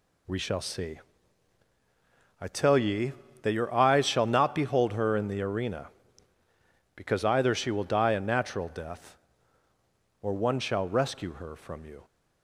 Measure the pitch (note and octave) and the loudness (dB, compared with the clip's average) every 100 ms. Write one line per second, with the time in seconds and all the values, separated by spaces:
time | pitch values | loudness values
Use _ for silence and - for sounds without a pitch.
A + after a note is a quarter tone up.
0 | _ _ - F#2 - F#2 - - E2+ D#2 | _ _ -6 -6 -2 -4 -4 -6 -8 -8
1 | _ _ _ _ _ _ _ _ _ _ | _ _ _ _ _ _ _ _ _ _
2 | _ _ _ _ F#2+ - C#3+ C#3 G#2+ G2+ | _ _ _ _ -10 2 4 6 4 0
3 | B2+ - - - A2 A2 A#2 A#2+ C3 C#3 | -4 -6 -20 -4 -2 0 0 4 6 6
4 | C3 C3 A#2 A#2+ D3+ D#3+ C#3 C3+ A#2+ A2 | 4 0 2 4 2 0 0 2 2 0
5 | A2 G#2+ G#2 G2+ G2 G#2 B2 E2 - _ | 0 0 -2 -4 -4 -4 -4 -6 -12 _
6 | _ _ _ _ _ _ _ _ _ - | _ _ _ _ _ _ _ _ _ -18
7 | G2 G2+ G#2+ B2+ B2+ A2+ - G#2 F#2+ G#2+ | -2 0 2 4 2 0 -2 -2 0 2
8 | A2+ G#2 G2 B2 A#2+ G#2 E2+ D#2+ D#2+ F2 | 2 2 0 -2 -2 -6 -6 -8 -12 -12
9 | - - _ _ _ _ _ _ _ _ | -16 -20 _ _ _ _ _ _ _ _
10 | _ _ G#2 G2 A#2 C3 - G#2+ F#2 A2 | _ _ -6 -2 0 -2 -2 -2 0 0
11 | C3+ - F#2+ D2+ E2 D#2 - D#2+ D#2 C#2+ | -2 -4 -10 -8 -12 -14 -12 -14 -12 -18
12 | - _ _ _ | -20 _ _ _